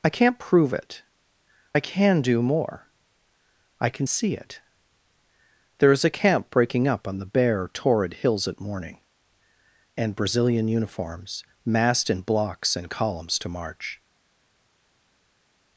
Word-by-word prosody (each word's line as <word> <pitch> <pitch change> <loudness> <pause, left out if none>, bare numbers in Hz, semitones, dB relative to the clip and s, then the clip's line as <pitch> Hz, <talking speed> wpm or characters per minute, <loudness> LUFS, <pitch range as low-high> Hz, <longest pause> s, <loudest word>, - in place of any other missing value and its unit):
"I 160 - +5
can't 245 +7 +3
prove 165 -7 +3
it; - - -8 0.7
I 150 - +3
can 190 -1 +3
do 120 -2 +2
more 150 +6 -2 0.9
I - - +1
can - - -4
see - - +2
it. - - -11 1.2
There 140 -1 +7
is 140 - +4
a 165 - +4
camp 195 0 +2
breaking 125 +1 +2
up 125 -7 -3
on 95 0 -6
the 95 - -9
bare, 105 -3 +1
torrid 105 -10 +1
hills 105 -5 0
at - - -9
morning, 95 -4 -10 1.0
and 110 -4 -3
Brazilian 115 +2 +1
uniforms 100 -5 -5 0.2
massed 115 +2 +3
in 95 -2 -3
blocks 105 -2 0
and 90 -1 -10
columns 85 -7 -2
to - - -8
march. 85 -2 -9
115 Hz, 135 wpm, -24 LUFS, 95-135 Hz, 1.2 s, There